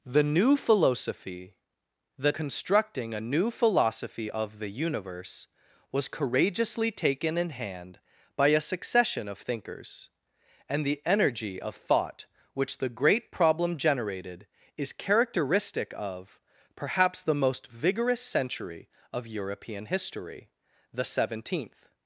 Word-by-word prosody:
THE 140 +4 +4
NEW 185 - +5
PHILOSOPHY. 120 - +1 0.6
The 145 +2 +3
constructing 150 - 0
a 105 - -3
new 150 - +1
philosophy 115 - +1
of 110 -1 -5
the 105 -2 -5
universe 100 - -5 0.4
was 135 0 0
courageously 215 - +1
taken 160 -1 0
in 175 0 0
hand 95 - -9 0.4
by 140 +1 +5
a 155 +1 +5
succession 185 - +2
of 100 -1 -8
thinkers, 115 -4 -8 0.6
and 145 +2 -1
the 145 +1 -1
energy 120 - +2
of - - -7
thought - - 0 0.3
which 135 0 -2
the 130 - -2
great 150 - +3
problem 170 0 +2
generated 105 - -1 0.3
is 140 -2 -2
characteristic 205 - +1
of 95 -2 -8 0.4
perhaps 185 -1 +1
the 155 - +2
most 135 -3 +1
vigorous 225 - +1
century 125 - -2 0.2
of 120 -1 -5
European 105 0 -7
history 190 - -3 0.4
the - - -2
seventeenth. - - -2
140 Hz, 120 wpm, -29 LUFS, 110-180 Hz, 0.6 s, NEW